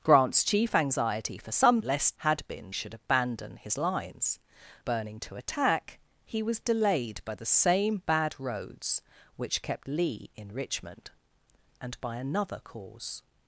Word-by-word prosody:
Grant's 135 -4 +7
chief 220 +2 +1
anxiety 115 -8 +1
for 110 - -14
some 235 - +7
lest 140 -6 +3
had 155 -1 +1
been 95 - -11
should 105 - -6
abandon 125 -1 -1
his - - -3
lines; - - -1 0.4
burning 110 -2 -5
to - - -10
attack, 270 - -1 0.3
he 220 -1 -4
was 225 0 -2
delayed 200 - 0
by 110 - -6
the 115 - -14
same 195 - +4
bad 155 -2 +1
roads 125 -6 +1 0.3
which - - -3
kept - - -7
Lee 150 -6 -3
in 105 -2 -14
Richmond, 135 +3 -7 0.7
and 125 0 -9
by 120 -2 -6
another 150 +11 -4
cause. 100 -5 -8
135 Hz, 145 wpm, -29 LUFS, 115-190 Hz, 0.7 s, Grant's